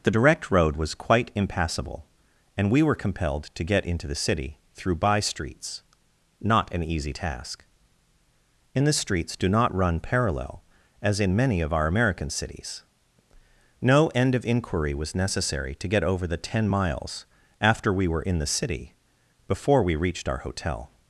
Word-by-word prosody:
The - - +4
direct 150 +9 +5
road 80 -6 +4
was 80 0 -3
quite 115 +7 +3
impassable 95 -4 -3 0.5
and 100 +1 +2
we 145 +5 +6
were 145 -8 +1
compelled 75 -7 -3
to - - -5
get 100 +2 +2
into 85 -1 -5
the - - -6
city 65 - -2 0.2
through 90 - -3
by 100 +5 +3
streets 100 - -5 0.6
not - - +2
an 85 - -2
easy 80 -3 -4
task. - - -8 1.1
In 135 +2 +3
the 150 - +4
streets 95 - 0
do 95 - 0
not 115 +4 +3
run 90 -3 +1
parallel 120 - -2 0.4
as 105 0 +1
in 95 -3 +2
many 120 -6 +2
of 80 0 -3
our 80 -1 +2
American 90 -5 +1
cities. - - -7 1.0
No 145 +6 +6
end 125 +1 +2
of 120 - -1
inquiry 95 -11 -1
was 75 +3 -6
necessary 80 -8 -1
to - - -8
get - - +2
over 95 -1 -1
the 85 0 -3
ten 110 +5 -1
miles 95 -8 -2 0.4
after 110 -1 +4
we 95 0 +1
were 80 -2 -1
in 90 -3 -1
the 75 - -2
city - - -2 0.5
before 140 -2 +3
we 85 -5 +1
reached 90 +1 -3
our - - -3
hotel. - - -7
95 Hz, 170 wpm, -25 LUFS, 80-110 Hz, 1.1 s, we